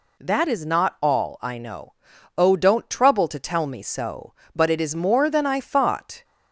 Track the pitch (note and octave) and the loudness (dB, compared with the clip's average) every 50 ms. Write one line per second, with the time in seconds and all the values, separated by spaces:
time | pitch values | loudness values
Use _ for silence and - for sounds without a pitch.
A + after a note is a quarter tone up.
0 | _ _ _ _ - D#3 G3+ B3 E4+ E4 B3 F3 D#3 D#3 D#3+ E3+ F3+ F3 - _ | _ _ _ _ -4 -2 0 0 0 0 -2 -4 -2 0 0 2 2 0 -2 _
1 | - D3 C#3 A#2+ G2 D2+ C#2 - - B2 B2 A#2+ A#2 A#2 G2+ D2+ C#2 - _ _ | 0 2 2 2 0 -4 -8 -8 -8 -8 -8 -8 -10 -10 -10 -12 -14 -18 _ _
2 | _ _ - - _ _ _ - F3+ F#3+ F#3+ E3+ D#3+ F#3+ G#3+ A#3 - _ - - | _ _ -20 -20 _ _ _ 2 4 4 4 4 4 4 4 2 -4 _ -2 4
3 | B3 C4+ B3+ G#3+ F3 D3 - C3+ - - E3+ E3+ D#3 C#3+ C3 G2+ - - - - | 4 4 4 4 0 -2 -2 -10 -8 -4 -2 -2 -2 -2 -6 -10 -10 -10 -8 -6
4 | A#2+ A2 D2+ B1 - - _ _ _ _ _ D#3+ D#3+ D#3+ E3 D#3 E3 D3 D#3 E3 | -6 -6 -6 -10 -14 -18 _ _ _ _ _ 0 2 2 2 0 -2 -4 -4 -2
5 | F3 F#3+ A3 C4 C#4+ D#4 D4 D4+ D4 C#4 C4+ C4+ - - - C#4 B3+ E3 - - | 0 0 2 2 0 0 0 0 0 0 -4 -4 -6 -2 0 2 2 2 0 -4
6 | - - - - _ _ _ _ _ _ | -8 -16 -20 -20 _ _ _ _ _ _